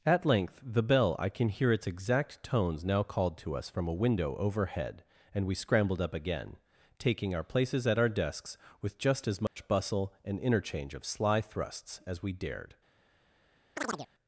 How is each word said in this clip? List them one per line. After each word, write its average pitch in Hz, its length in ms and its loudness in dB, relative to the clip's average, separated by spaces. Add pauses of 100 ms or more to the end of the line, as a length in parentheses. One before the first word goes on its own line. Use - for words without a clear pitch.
At 175 200 4
length 107 400 2
the 117 160 2
bell 113 380 4
I 95 100 0
can 113 200 0
hear 120 220 2
its 110 140 2
exact 101 560 -2
tones 85 420 0
now 98 200 2
called 90 360 -2
to 76 160 -4
us 64 140 -6
from 87 180 -2
a 82 60 -2
window 87 440 2
overhead, 95 680 -2 (280)
and 98 140 0
we 95 80 0
scrambled 95 480 2
up 85 140 -2
again, 76 420 -6 (400)
taking 104 380 0
our 82 80 -2
places 127 420 -2
at 110 140 4
our 117 100 4
desks 95 480 -4 (240)
with - 160 -4
just - 300 0
as 101 120 -2
much - 280 -4
bustle 98 480 0 (100)
and 101 140 -4
interchange 85 560 0
of 64 100 -14
sly 107 340 0
thrusts - 680 -8
as 90 160 -8
we 101 100 -4
dared. 60 420 -8 (1500)